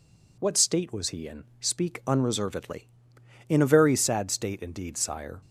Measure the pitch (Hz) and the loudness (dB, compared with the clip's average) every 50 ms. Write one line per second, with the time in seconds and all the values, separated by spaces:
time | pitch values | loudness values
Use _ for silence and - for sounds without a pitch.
0 | _ _ - _ _ _ _ - - 202 - - - - 143 170 180 - - 101 | _ _ -20 _ _ _ _ -4 -4 0 2 2 2 2 2 -2 -2 -2 -8 -8
1 | 92 - - 85 80 73 73 76 - _ - - - - - - 175 170 - - | -6 -6 -6 -8 -10 -10 -12 -14 -18 _ -20 -8 -6 -6 -2 -2 -4 -4 -4 -6
2 | _ - 135 135 127 120 110 98 104 95 - 85 - - 82 - _ _ _ _ | _ 0 2 2 2 0 0 -2 -4 -4 -4 -8 -8 -8 -14 -14 _ _ _ _
3 | _ _ _ - - - - - - - 160 147 147 131 147 156 160 147 131 117 | _ _ _ -20 -20 -20 -20 -20 -4 2 4 4 6 8 8 8 8 6 4 2
4 | - - 117 107 101 95 - - - 101 101 - 87 87 82 95 90 85 73 - | 2 0 0 -2 -2 -4 -6 -4 -4 -6 -6 -6 -10 -10 -8 -8 -10 -8 -6 -6
5 | - - 76 78 76 73 85 98 - _ | -6 -4 -6 -8 -8 -12 -12 -14 -18 _